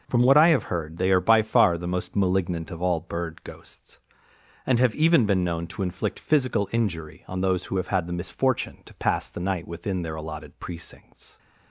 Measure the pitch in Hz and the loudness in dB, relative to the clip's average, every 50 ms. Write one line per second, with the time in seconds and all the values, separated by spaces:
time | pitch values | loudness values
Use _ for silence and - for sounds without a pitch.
0 | _ - - 120 123 127 139 147 160 175 160 120 - - 92 85 78 78 82 85 | _ 0 0 2 4 6 6 6 6 6 4 2 0 0 -2 -2 -2 -4 -4 0
1 | 92 95 95 92 90 - 113 110 107 - - 123 110 92 85 85 87 87 90 92 | 2 4 4 4 6 4 4 4 4 2 4 4 4 4 2 0 -2 0 -2 -2
2 | - - - 101 95 90 92 98 87 87 87 82 82 82 87 80 90 90 87 82 | -2 -2 0 2 2 4 2 2 2 0 -4 -4 -4 -6 -6 -2 0 0 0 0
3 | 85 _ 87 85 87 82 80 - _ - 80 82 80 - - - _ - - _ | -2 _ -4 -4 -4 -4 -8 -10 _ -12 -12 -12 -16 -20 -20 -20 _ -20 -20 _
4 | _ _ _ _ _ _ _ _ _ _ _ _ _ - 127 113 127 120 - - | _ _ _ _ _ _ _ _ _ _ _ _ _ 0 2 2 2 0 2 2
5 | 156 165 170 147 113 98 98 92 90 87 85 82 85 82 - - 95 90 - - | 2 4 4 4 4 4 2 2 2 0 0 -2 -4 -6 -4 -4 -4 -4 -2 -2
6 | 107 98 - - - - 156 147 123 127 - 110 101 - - 120 113 98 82 82 | -4 -4 -4 -6 -2 0 0 0 0 0 -2 -2 -2 0 0 0 0 0 -2 -6
7 | 78 76 78 - _ - 92 92 95 95 92 90 - - 95 92 92 - 101 92 | -10 -12 -14 -16 _ -6 -4 -2 0 0 0 0 -2 -2 -4 -4 -2 -2 -2 -2
8 | 85 85 87 87 90 - - - 131 131 123 - - - 78 - _ - - _ | -2 -2 -6 -6 -6 -8 -6 -2 0 0 0 0 -6 -10 -12 -16 _ -20 -16 _
9 | - 107 87 85 - - _ 90 90 98 95 87 85 82 85 82 - 104 95 92 | -2 -2 -2 -2 -6 -8 _ -4 -2 -2 -2 -4 -4 -8 -10 -6 -4 -4 -2 -2
10 | 85 80 80 78 78 80 78 76 76 71 - _ - - 87 82 - - - - | -2 -4 -4 -4 -6 -6 -6 -8 -10 -12 -14 _ -8 -8 -8 -8 -8 -14 -16 -16
11 | _ _ - - - - - _ _ _ _ _ _ _ | _ _ -20 -20 -20 -20 -20 _ _ _ _ _ _ _